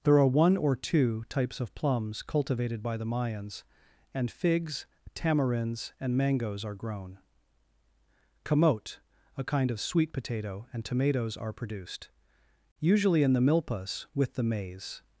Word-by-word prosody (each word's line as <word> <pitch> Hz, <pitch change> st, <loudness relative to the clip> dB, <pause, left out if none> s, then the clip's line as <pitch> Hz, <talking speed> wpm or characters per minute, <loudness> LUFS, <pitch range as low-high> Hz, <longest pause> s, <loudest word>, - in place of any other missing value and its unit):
There 145 Hz, -1 st, +8 dB
are 140 Hz, -, +8 dB
one 160 Hz, +8 st, +6 dB
or 145 Hz, -7 st, +2 dB
two 120 Hz, -4 st, +1 dB
types 125 Hz, -3 st, -2 dB
of 120 Hz, -8 st, -5 dB
plums 115 Hz, -7 st, -1 dB
cultivated 120 Hz, -6 st, -1 dB
by 115 Hz, 0 st, -3 dB
the 110 Hz, -, -6 dB
Mayans, 115 Hz, -3 st, -4 dB, 0.5 s
and 125 Hz, -3 st, -2 dB
figs, 165 Hz, -4 st, -1 dB, 0.3 s
tamarinds 120 Hz, -8 st, 0 dB
and 125 Hz, -1 st, -1 dB
mangoes 120 Hz, -7 st, 0 dB
are 105 Hz, -, -5 dB
grown. 100 Hz, -3 st, -8 dB, 1.2 s
Camote, 150 Hz, -7 st, +3 dB, 0.4 s
a 135 Hz, -, -3 dB
kind 135 Hz, -1 st, +1 dB
of 115 Hz, -3 st, -3 dB
sweet 160 Hz, +5 st, +1 dB
potato, 110 Hz, -5 st, -5 dB
and 115 Hz, -2 st, -5 dB
tomatoes 125 Hz, -3 st, 0 dB
are 110 Hz, -1 st, -6 dB
produced, 105 Hz, -7 st, -9 dB, 0.7 s
usually 185 Hz, -1 st, +5 dB
in 135 Hz, -2 st, +5 dB
the 125 Hz, -, +4 dB
milpas 125 Hz, -, +1 dB
with 140 Hz, -3 st, +1 dB
the 125 Hz, -, -2 dB
maize. 100 Hz, -5 st, -4 dB
125 Hz, 140 wpm, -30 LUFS, 110-145 Hz, 1.2 s, There